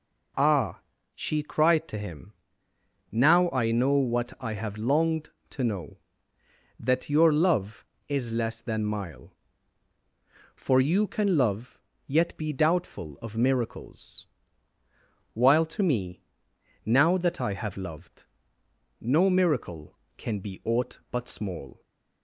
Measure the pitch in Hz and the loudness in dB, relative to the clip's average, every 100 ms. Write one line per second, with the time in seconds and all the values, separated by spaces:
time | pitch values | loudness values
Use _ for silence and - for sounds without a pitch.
0 | _ _ _ - 147 147 101 - _ _ | _ _ _ 0 2 2 0 -6 _ _
1 | _ - - 151 147 - 156 165 - 104 | _ -10 -4 -4 -2 2 2 2 -2 -6
2 | 98 76 82 _ _ _ _ _ _ _ | -6 -8 -14 _ _ _ _ _ _ _
3 | _ 110 139 175 180 131 113 117 135 143 | _ 2 4 4 2 0 0 2 2 2
4 | 127 120 120 - 117 107 110 104 113 147 | 2 0 -2 -6 -6 -4 -4 -4 0 2
5 | 165 160 - _ _ - 120 98 76 - | 2 -2 -6 _ _ -2 -2 -2 -6 -16
6 | _ _ _ _ _ _ _ - 120 127 | _ _ _ _ _ _ _ -8 -2 -2
7 | - 147 165 151 185 123 98 - _ _ | 0 2 4 4 2 2 -2 -14 _ _
8 | _ 143 120 113 113 - - 110 107 107 | _ -4 -2 -2 -2 -4 -4 -2 0 -2
9 | 90 64 73 _ _ _ _ _ _ _ | -4 -10 -16 _ _ _ _ _ _ _
10 | _ _ _ - - _ - 131 135 185 | _ _ _ -20 -20 _ 2 2 4 2
11 | 208 - 202 165 117 101 123 - _ _ | 0 0 2 4 2 0 -8 -20 _ _
12 | - 143 175 - 156 135 151 180 180 - | -2 0 0 -4 -6 0 2 2 -4 -10
13 | 80 71 117 110 127 131 117 - 58 - | -10 -8 -6 0 2 2 -2 -6 -12 -14
14 | - - - _ _ _ _ _ _ _ | -16 -16 -18 _ _ _ _ _ _ _
15 | _ _ _ 110 123 156 160 - 190 117 | _ _ _ 2 4 4 2 0 2 2
16 | 92 87 _ _ _ _ _ _ 110 123 | -2 -10 _ _ _ _ _ _ 0 4
17 | 160 185 170 - 117 98 110 98 92 80 | 4 2 0 -2 -4 -2 -4 -4 -8 -8
18 | - - _ _ _ _ _ _ _ _ | -14 -20 _ _ _ _ _ _ _ _
19 | 113 147 190 185 180 139 - 82 85 _ | 0 2 4 2 2 0 -4 -10 -12 _
20 | _ - - 104 101 92 - 117 123 - | _ -8 -4 -4 -4 -6 -2 0 -2 -10
21 | _ 123 - - 101 85 69 - _ _ | _ -6 -4 -4 -4 -6 -10 -16 _ _
22 | _ _ | _ _